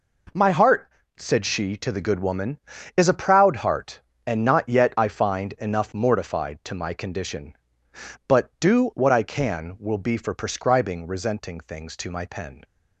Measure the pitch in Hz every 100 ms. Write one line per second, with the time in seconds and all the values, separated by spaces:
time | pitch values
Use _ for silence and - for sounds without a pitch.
0 | _ _ - 180 196 160 233 - - _
1 | _ - - 120 98 - 98 104 - 101
2 | 92 92 95 95 101 147 _ - - -
3 | 175 180 - 190 196 120 104 76 - -
4 | _ _ - 113 113 156 - 120 123 -
5 | 110 - 104 95 98 - 107 107 104 104
6 | 123 107 85 85 73 71 - 95 82 85
7 | 101 90 90 80 73 - _ _ _ -
8 | - - - 127 - _ 165 247 254 -
9 | 135 120 107 - 131 85 82 95 104 107
10 | 101 113 - 95 107 - 127 127 98 87
11 | 82 92 110 107 - 82 - 80 80 -
12 | 92 87 87 - 76 67 - _ _ _